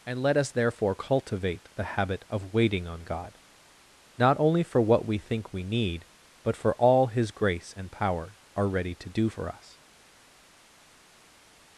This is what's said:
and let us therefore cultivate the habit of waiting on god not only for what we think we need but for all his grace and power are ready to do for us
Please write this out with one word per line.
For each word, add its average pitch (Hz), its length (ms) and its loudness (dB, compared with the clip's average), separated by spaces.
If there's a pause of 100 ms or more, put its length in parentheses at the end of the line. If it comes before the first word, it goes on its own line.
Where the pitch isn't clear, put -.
and 123 140 -6
let 143 180 2
us 139 140 0
therefore 117 440 0
cultivate 95 800 -2
the - 200 -6
habit 95 340 -2
of 95 240 -6
waiting 101 340 2
on 82 140 -10
god 82 360 -10 (800)
not 131 220 4
only 160 240 4
for - 180 2
what 113 240 4
we 107 140 -2
think - 320 -6
we 92 120 -8
need 95 420 -4 (360)
but 113 140 -2
for - 200 0
all 127 320 6
his 113 240 -2
grace 92 440 -2
and 95 160 -12
power 90 480 -4 (160)
are 101 140 0
ready 90 260 -2
to - 140 -16
do 110 200 0
for 95 220 -6
us - 300 -16 (2000)